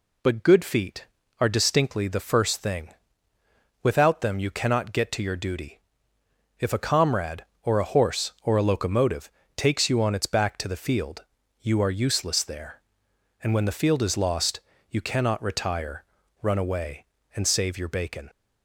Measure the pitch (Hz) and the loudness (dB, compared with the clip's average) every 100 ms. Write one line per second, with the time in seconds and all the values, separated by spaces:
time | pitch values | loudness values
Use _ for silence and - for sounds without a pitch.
0 | _ _ 131 117 - 190 - 123 92 - | _ _ 0 2 6 6 6 -2 -2 -10
1 | - _ _ _ 117 110 - 147 135 107 | -20 _ _ _ 0 2 2 2 0 -2
2 | 98 95 - 120 107 - 107 87 78 _ | -2 -2 0 2 2 -2 -4 -6 -8 _
3 | _ _ _ _ _ _ _ _ 127 143 | _ _ _ _ _ _ _ _ 0 4
4 | 151 160 113 98 98 - 120 120 110 117 | 4 2 -2 -2 -4 -2 0 0 -2 -4
5 | 113 - 98 92 95 87 73 - _ _ | -4 -4 -4 -4 -4 -6 -10 -16 _ _
6 | _ _ _ _ _ _ 117 107 - 151 | _ _ _ _ _ _ -4 -4 0 2
7 | 160 110 82 80 - _ - 107 95 143 | 4 2 -2 -10 -16 _ 0 0 2 4
8 | 104 - - _ - 110 104 98 92 107 | 2 0 -8 _ 0 2 2 0 0 2
9 | 131 76 - _ _ - 143 147 - 123 | 0 -2 -10 _ _ 0 0 2 0 2
10 | 107 101 - 110 104 - 95 90 - 120 | 2 0 0 0 0 -2 -8 -6 -2 -2
11 | 73 85 _ _ _ _ 110 110 98 95 | -4 -12 _ _ _ _ 0 2 2 0
12 | 127 - 87 - - 73 80 - _ _ | -2 -2 -2 -4 -4 -8 -12 -18 _ _
13 | _ _ _ _ 113 110 104 - 156 151 | _ _ _ _ 0 2 0 0 2 2
14 | 104 101 92 85 - - _ _ _ 113 | 0 0 0 0 -2 -4 _ _ _ -6
15 | - 131 123 110 104 - 95 85 78 73 | -2 0 0 0 -4 -4 -4 -4 -6 -12
16 | _ _ _ _ 107 98 92 90 78 73 | _ _ _ _ -2 0 0 -4 -6 -12
17 | _ _ _ - 95 - 92 92 87 92 | _ _ _ -4 -2 0 -2 -4 -6 -4
18 | 85 - 71 _ _ _ | -6 -10 -16 _ _ _